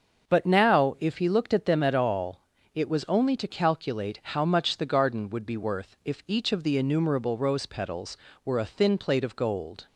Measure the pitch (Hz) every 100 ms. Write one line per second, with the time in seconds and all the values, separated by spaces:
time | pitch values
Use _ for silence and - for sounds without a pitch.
0 | _ _ _ 175 180 185 226 175 135 -
1 | 160 - 175 208 240 202 - 156 143 131
2 | 123 98 90 95 _ _ _ 156 135 156
3 | - 196 262 269 196 - 165 160 - 107
4 | 101 104 - 151 156 175 - - 143 139
5 | 135 117 104 117 107 113 107 95 - _
6 | - 143 - 214 - 196 156 139 135 151
7 | 165 135 120 113 139 139 - - 95 85
8 | 95 - - - - 123 110 - 202 196
9 | - 131 120 - 117 98 80 98 -